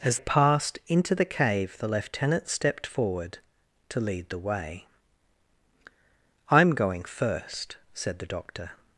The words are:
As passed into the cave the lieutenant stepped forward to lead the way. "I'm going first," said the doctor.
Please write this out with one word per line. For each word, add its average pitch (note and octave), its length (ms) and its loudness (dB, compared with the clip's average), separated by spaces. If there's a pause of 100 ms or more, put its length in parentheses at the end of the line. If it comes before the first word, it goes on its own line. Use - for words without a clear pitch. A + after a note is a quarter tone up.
As B2 140 0
passed D3 680 2
into F3 280 2
the F3+ 100 2
cave G#2 540 0
the A2 100 -4
lieutenant C3+ 600 -2
stepped - 380 -2
forward F#2 520 -4 (520)
to B2+ 100 -2
lead F#2+ 300 -4
the F#2 80 -6
way. F2+ 480 -6 (1600)
"I'm D#3+ 240 8
going F#2 300 0
first," - 720 -6 (160)
said F2+ 260 -6
the E2+ 80 -10
doctor. F2 460 -10 (260)